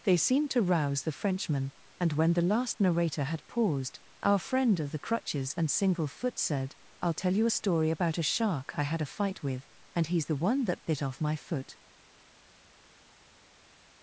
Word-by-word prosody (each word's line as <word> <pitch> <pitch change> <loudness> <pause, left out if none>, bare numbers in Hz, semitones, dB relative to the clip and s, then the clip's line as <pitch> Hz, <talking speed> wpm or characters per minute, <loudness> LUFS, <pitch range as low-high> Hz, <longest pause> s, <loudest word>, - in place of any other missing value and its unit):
They 185 -4 +5
seemed 275 - +3
to 245 -3 +3
rouse 150 -6 +1
the 160 - -1
Frenchman, 150 -7 -2 0.3
and 170 -3 +2
when 160 +3 +4
the 170 - +2
last 220 +9 +1
narrator 170 -6 +2
had 160 +2 -5
paused, 150 - -1 0.2
our 200 0 +5
friend 255 -3 +2
of 145 -2 -3
the 155 - -4
crutches 145 -10 -2
and 165 -3 0
single 180 -2 +2
foot 245 - -4
said: 135 -3 -1 0.3
"I'll 170 -1 +2
tell 180 +3 0
you 220 +2 +4
a 230 - +3
story 165 -8 +2
about 165 0 0
a 165 - 0
shark 160 - 0
I 145 - +2
had 160 +2 -2
a 150 - -1
fight 195 +4 -3
with, 135 -1 -4 0.3
and 165 -2 +2
he's 170 -2 0
the 155 -4 -1
one 240 - +2
that 180 - -2
bit 155 -3 -1
off 135 +1 -4
my 155 0 +1
foot." 150 -3 -6
165 Hz, 190 wpm, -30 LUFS, 145-195 Hz, 0.3 s, They